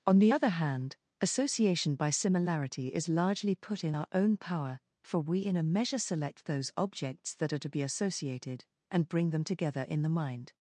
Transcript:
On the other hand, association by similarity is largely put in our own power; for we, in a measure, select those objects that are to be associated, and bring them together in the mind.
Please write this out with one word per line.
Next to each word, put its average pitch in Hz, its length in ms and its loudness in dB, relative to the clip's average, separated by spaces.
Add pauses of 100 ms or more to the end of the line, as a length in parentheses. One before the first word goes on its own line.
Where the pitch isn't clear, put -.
On 190 100 8
the 214 160 8
other 269 200 4
hand, 139 440 -2 (260)
association 190 760 2
by 151 140 0
similarity 170 760 0
is 160 220 -4
largely 185 480 0
put - 260 -8
in 151 140 -2
our 151 180 -2
own 208 240 2
power; 143 440 -6 (220)
for - 180 -2
we, 165 200 0
in 196 160 0
a 170 60 2
measure, 208 360 0
select 156 460 -4
those 139 320 -4
objects 165 580 -6
that 156 200 -2
are 147 80 -4
to 151 80 -6
be 147 100 -2
associated, 135 880 -4 (240)
and 170 180 2
bring 170 220 0
them 156 140 -2
together 151 440 -2
in 151 140 -2
the 156 100 0
mind. 127 400 -4 (240)